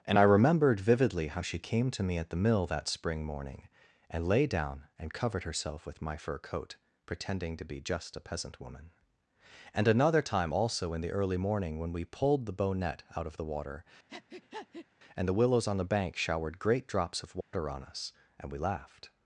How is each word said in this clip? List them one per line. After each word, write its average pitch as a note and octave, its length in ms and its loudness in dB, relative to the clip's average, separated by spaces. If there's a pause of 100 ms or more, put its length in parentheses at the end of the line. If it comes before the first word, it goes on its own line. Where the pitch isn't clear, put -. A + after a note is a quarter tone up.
And G2+ 140 6
I G2+ 60 10
remembered A#2+ 560 8
vividly G2+ 480 4
how F2 140 -4
she E2+ 180 -6
came A#2+ 320 0
to - 120 -4
me F2+ 140 0
at E2 120 -4
the E2 80 -4
mill G2 300 4
that D2+ 200 -4
spring D#2+ 380 -4
morning C#2+ 420 -8 (420)
and E2+ 180 -2
lay A#2+ 200 4
down C#2+ 380 -4 (120)
and D#2+ 160 -8
covered G2+ 300 -4
herself D#2 420 -6
with - 160 -12
my D#2 160 -6
fur D2 220 -8
coat - 380 -8 (300)
pretending F2 500 -6
to D2+ 80 -12
be C#2+ 160 -10
just - 380 -6
a - 40 -12
peasant - 380 -10
woman. C2+ 300 -14 (840)
And G#2+ 140 2
another D3 340 6
time F2+ 300 0
also F#2 420 0
in E2 60 -4
the E2 120 -4
early F#2+ 260 0
morning F#2 420 -2
when E2+ 140 -4
we E2+ 100 -4
pulled C#3 440 0
the G2+ 60 -6
bow G2 200 0
net F2+ 300 -4 (120)
out E2+ 100 -4
of D#2 120 -10
the D#2+ 80 -6
water, D2 400 -8 (1300)
and F#2 100 -2
the F#2 60 -2
willows A#2+ 340 2
on G2+ 80 -2
the F#2+ 80 -2
bank F#2 320 -2
showered D#2+ 420 -4
great A#2 300 0
drops F2 340 -4
of - 140 -18
water E2+ 340 -6
on C#2 140 -8
us - 300 -12 (260)
and D2+ 100 -10
we C#2 80 -8
laughed... D#2+ 520 -6 (160)